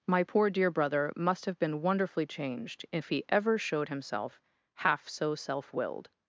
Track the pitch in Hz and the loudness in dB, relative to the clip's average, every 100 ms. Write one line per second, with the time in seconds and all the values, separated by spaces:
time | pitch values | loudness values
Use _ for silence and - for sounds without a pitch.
0 | - 185 175 214 208 190 185 165 147 147 | 2 2 4 4 4 4 2 2 2 2
1 | 147 - 170 180 - 180 160 151 170 190 | 0 0 0 0 -4 -2 -2 0 0 2
2 | 190 - 151 - 139 120 117 - - 165 | 0 0 -4 -4 -4 -4 -8 -12 -6 -6
3 | - 143 - 202 214 220 - 151 147 139 | -2 -4 2 2 4 0 0 -2 0 -4
4 | - 104 110 - _ _ _ - 175 151 | -4 -6 -6 -10 _ _ _ -2 0 0
5 | - - 151 151 - 139 - - 101 - | -4 -4 -2 -2 -4 -4 -4 -2 -2 -4
6 | - _ | -12 _